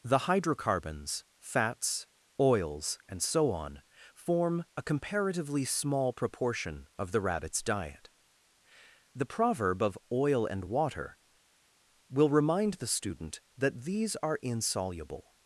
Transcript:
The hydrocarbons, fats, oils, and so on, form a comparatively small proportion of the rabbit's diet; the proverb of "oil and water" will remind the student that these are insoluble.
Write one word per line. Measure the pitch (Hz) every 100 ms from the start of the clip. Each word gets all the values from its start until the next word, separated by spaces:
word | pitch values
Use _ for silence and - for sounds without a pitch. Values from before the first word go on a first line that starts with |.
The | 117 131
hydrocarbons, | - 190 170 143 113 92 78 76 73 - - _
fats, | - 131 110 - - - - _ _ -
oils, | 135 113 80 73 - - -
and | 92
so | - 165 147
on, | 87 73 71 _ - -
form | - - 170 170 170 170
a | -
comparatively | - 147 - 208 196 175 143 143
small | 127 - 147 139 131
proportion | - 117 - 131 160 87 73 69 -
of | 92
the | 107
rabbit's | 95 82 78 -
diet; | - 104 78 69 - _ _ _ _ _ _ - - - _
the | 127 131
proverb | - 233 185 95 92
of | 104 - _
"oil | 123 143 131 110
and | 98
water" | 90 123 156 - 69 - _ _ _ _ _ _ _ _ _
will | 131 151
remind | 151 151 175 214
the | - 113
student | - 101 80 78 - _ -
that | 135 127
these | 139 208 220 -
are | 160 151
insoluble. | 131 117 - 104 92 87 71 73 - _